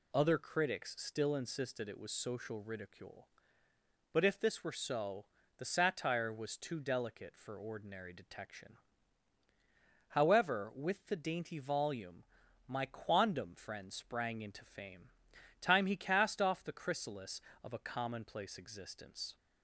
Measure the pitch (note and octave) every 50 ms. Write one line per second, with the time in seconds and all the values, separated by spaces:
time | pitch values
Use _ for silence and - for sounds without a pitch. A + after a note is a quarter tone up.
0 | _ _ - C3+ D3 D#3+ E3 D3+ - - - D#3+ D#3 C3 G#2+ F#2 - - - -
1 | - - _ D3+ C#3+ C#3+ D3 C#3 B2 - - - B2+ A#2+ - - A2 G2+ F#2+ -
2 | G2+ G#2 - - - B2+ B2 B2 - - A#2 G#2+ G2+ A2 A2+ G#2+ G2+ - - -
3 | G2 - - - - _ _ _ _ _ _ _ _ _ _ _ _ _ _ _
4 | _ _ - D#3+ E3+ G3 - - - A3 - - - E3+ - - - - C3 A2+
5 | G#2 G2 F#2+ G2+ - _ _ _ _ _ _ _ B2+ - - - F3 F3+ - -
6 | - C#3+ B2 A#2 A2+ A2+ A2 A2 A2 G#2 - - - - E3+ D#3+ C3+ C#3 C3 B2+
7 | A#2+ A2+ _ - - E2+ _ - - - G#2+ F#2 G2+ A2 A2 G#2 G#2 G2+ G2 F#2
8 | F#2 F2+ F2+ F2 F#2+ _ - - G2 _ - - - - A2+ - _ _ _ _
9 | _ _ _ _ _ _ _ _ _ _ _ _ _ _ _ _ _ _ _ _
10 | _ _ - D3 D3+ D#3+ G3 A#3 A3 D#3 B2 G#2 G2+ A2 A#2+ B2+ C#3+ E3+ G3+ -
11 | _ - G#3+ E3 C#3 D#3+ E3 E3+ E3+ - F3 D3+ B2+ C3+ C#3+ C#3+ D3 D3+ C#3+ A#2
12 | G2 F2+ E2+ F#2+ - _ _ - _ _ _ _ _ - B2+ C3+ C3+ - - -
13 | - - E3 F3+ A3 A3 E3+ C3+ G#2 F2 E2+ - - - G#2+ G#2 F#2+ F#2+ - -
14 | - _ B2+ A#2+ A#2+ A#2 A2+ A2 G#2+ G#2 F#2+ - - - - - G2+ G2 F#2 F2
15 | E2+ - _ _ _ _ - - - - - _ - - F3+ G3 G3 F#3 G3+ -
16 | - - F#3+ G3 A3 G#3+ - - G3+ F#3+ F#3 - - - - - - - F3 -
17 | - B2 G#2 G2 F#2+ - - - - - - _ - A2 A#2+ A2+ _ - - B2
18 | A#2+ A#2 A#2+ A#2 G#2+ - - A2 G2+ F#2+ - - F#2 G#2+ A2 G#2 F2+ - - -
19 | - C#2+ - - - - - _ _ _ _ _